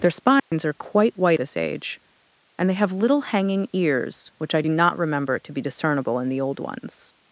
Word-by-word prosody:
Their 175 - +5
spines 180 -4 +2
are 150 - 0
quite 210 +9 +1
white 175 -3 +4
this 135 -2 -4
age; 80 -1 -4 0.6
and 180 - +1
they 190 - +2
have 200 0 +1
little 235 +10 +2
hanging 195 -5 0
ears, 155 -9 -1
which 155 +1 -3
I 155 - +3
do 155 - -2
not 170 +2 +4
remember 145 -6 -1
to - - -16
be 135 - -4
discernible 135 -3 -1
in 130 - -3
the 130 0 -2
old 135 0 -3
ones. - - -11
165 Hz, 205 wpm, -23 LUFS, 140-195 Hz, 0.6 s, Their